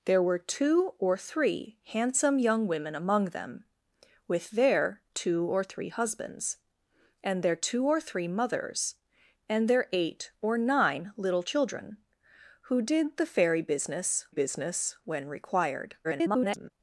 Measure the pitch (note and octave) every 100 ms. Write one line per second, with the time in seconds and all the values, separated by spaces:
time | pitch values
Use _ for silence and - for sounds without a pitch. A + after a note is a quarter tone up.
0 | - F#3+ F3+ F3+ - - C#4+ E4 F#4 -
1 | F#3 F#3+ - D#4 B3+ E3+ - _ - A3
2 | A#3+ B3+ C#4+ C#4 A#3 A3+ G#3+ D#3 D3+ D3
3 | F3+ G#3 F#3+ - F2+ - _ _ _ _
4 | - _ - F3 - A3 C4+ F3 D#3 G3+
5 | _ - F#3 E3+ E3+ F#3+ F#3+ - D#3 -
6 | A3+ - - - - - _ _ _ _
7 | _ _ G3 F#3 F3 E3+ - A#3+ C4 D#4
8 | D4+ F#3 F3 F#3+ B3 C#3+ - - - -
9 | _ _ _ _ - A3 A3+ B3 - F#3
10 | E3+ - - _ G#3+ A#3 A#3 C#4 F3 C#3
11 | F3+ - F#3+ F3+ F3 D4 C4 - - G#3+
12 | _ _ _ - - _ - B3+ A3+ D#4+
13 | D4+ - D#4 - E3 E3 D#3+ C#3+ - D3+
14 | F3+ - - - C3+ - D3+ F3 - -
15 | - D#3 C#3 C#3+ - F#3 D#3+ C3 - -
16 | D#3+ D3+ G3 A3 G3+ G3+ - _